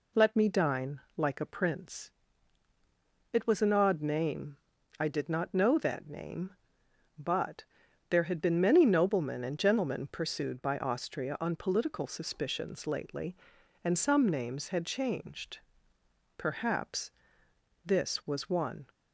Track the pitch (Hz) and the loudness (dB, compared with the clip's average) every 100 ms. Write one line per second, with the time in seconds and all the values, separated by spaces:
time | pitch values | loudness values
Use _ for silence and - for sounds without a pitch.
0 | _ 220 214 220 214 190 156 131 131 143 | _ 4 4 6 2 4 2 0 -4 -8
1 | _ - 147 - 147 - 175 147 - - | _ -2 -2 0 -8 -2 -2 -2 -8 -16
2 | - _ _ _ _ _ _ _ _ _ | -16 _ _ _ _ _ _ _ _ _
3 | _ _ _ 233 233 214 208 208 196 160 | _ _ _ -2 2 2 4 6 4 4
4 | 147 151 160 151 147 139 _ _ _ - | 0 0 0 -2 -8 -14 _ _ _ -4
5 | 160 151 139 165 170 185 202 311 143 - | -2 -2 -2 -2 0 2 4 4 0 -4
6 | - - 73 - 190 - _ _ _ _ | -10 -12 -8 -6 -8 -12 _ _ _ _
7 | _ - 147 185 - 151 - _ _ _ | _ -8 -2 -2 -2 -8 -20 _ _ _
8 | _ 175 160 170 170 170 185 330 277 175 | _ 2 2 0 2 4 6 8 8 6
9 | 190 196 139 123 123 147 196 226 156 127 | 4 2 0 -4 -4 2 2 4 0 -2
10 | 139 - 160 - 139 127 139 143 135 123 | -6 -6 -6 -4 -4 -4 -4 -2 -2 -4
11 | - - 131 147 170 165 185 185 294 - | -6 -6 -6 -2 -4 -2 0 0 -2 -6
12 | 143 - 165 - 131 - - - - 143 | -8 -6 -10 -6 -6 -4 -8 -8 -4 -6
13 | - 143 160 - - _ _ _ 175 175 | -6 -8 -8 -10 -20 _ _ _ -2 0
14 | - 285 233 147 120 135 - 180 170 - | 4 4 4 2 -2 -8 -4 -4 -4 -4
15 | 262 165 - - - - _ _ _ _ | -2 -4 -6 -14 -16 -16 _ _ _ _
16 | _ _ _ - 160 - 233 190 - - | _ _ _ -6 -6 -2 -2 -2 -4 -10
17 | - _ _ _ _ _ _ _ 170 190 | -10 _ _ _ _ _ _ _ 0 0
18 | - - - 143 - 180 139 - 139 _ | 0 -6 -4 -6 -2 -2 -2 -6 -16 _
19 | _ | _